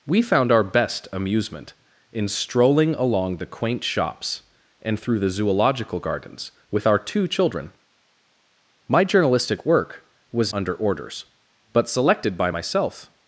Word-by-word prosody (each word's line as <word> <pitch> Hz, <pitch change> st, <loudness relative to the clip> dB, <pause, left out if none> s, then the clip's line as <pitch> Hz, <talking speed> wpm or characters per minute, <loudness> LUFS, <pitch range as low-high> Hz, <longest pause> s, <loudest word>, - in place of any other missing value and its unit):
We 185 Hz, +10 st, +3 dB
found 130 Hz, -, +3 dB
our 115 Hz, -2 st, +6 dB
best 95 Hz, -, 0 dB
amusement 95 Hz, +3 st, -4 dB, 0.4 s
in 110 Hz, -3 st, -3 dB
strolling 140 Hz, +9 st, +3 dB
along 95 Hz, -9 st, 0 dB
the -, -, -8 dB
quaint 115 Hz, +1 st, -4 dB
shops -, -, -3 dB, 0.4 s
and 110 Hz, -1 st, -3 dB
through 110 Hz, 0 st, -1 dB
the 100 Hz, -1 st, +1 dB
Zoological 105 Hz, +2 st, 0 dB
Gardens -, -, -7 dB, 0.2 s
with 105 Hz, +1 st, 0 dB
our 105 Hz, -1 st, +6 dB
two 180 Hz, -, -2 dB
children. 180 Hz, -1 st, -1 dB, 1.2 s
My 180 Hz, -, +5 dB
journalistic 140 Hz, -11 st, +2 dB
work -, -, +1 dB, 0.3 s
was 115 Hz, -2 st, 0 dB
under 95 Hz, -3 st, -2 dB
orders, 95 Hz, -9 st, -4 dB, 0.5 s
but 120 Hz, 0 st, +3 dB
selected 115 Hz, -6 st, +2 dB
by 90 Hz, -, +1 dB
myself. 85 Hz, -1 st, -3 dB
110 Hz, 135 wpm, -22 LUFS, 100-130 Hz, 1.2 s, our